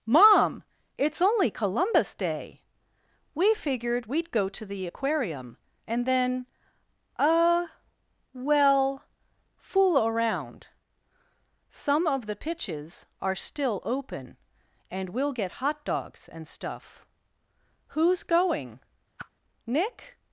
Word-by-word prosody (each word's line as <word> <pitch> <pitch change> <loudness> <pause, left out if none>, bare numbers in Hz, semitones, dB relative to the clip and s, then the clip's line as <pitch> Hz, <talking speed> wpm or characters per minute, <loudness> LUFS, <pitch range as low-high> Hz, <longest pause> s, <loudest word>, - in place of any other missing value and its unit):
"Mom, 390 - +7 0.3
it's 300 +4 -1
only 390 - +4
Columbus 225 - +1
Day. - - -5 0.7
We 390 +8 +5
figured 245 - -2
we'd 320 +7 -2
go 200 -4 +1
to 215 +3 -9
the 195 -2 -6
aquarium 175 - -3 0.3
and 235 +2 0
then, 255 0 +1 0.7
uh, 335 +3 +4 0.7
well, 275 0 +3 0.5
fool 370 - +3
around. 225 0 -2 1.0
Some 295 +4 0
of 270 -7 0
the 210 -1 -4
pitches 175 - -6 0.2
are 190 0 0
still 245 -1 -1
open, 245 - -5 0.5
and 185 0 -5
we'll 275 +7 -1
get 225 0 -5
hot 295 +1 -1
dogs - - -4
and 160 -1 -11
stuff." - - -10 0.9
"Who's 345 +3 +2
going? 350 +2 0 0.9
Nick?" 320 - -3
270 Hz, 105 wpm, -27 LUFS, 220-320 Hz, 1.0 s, Mom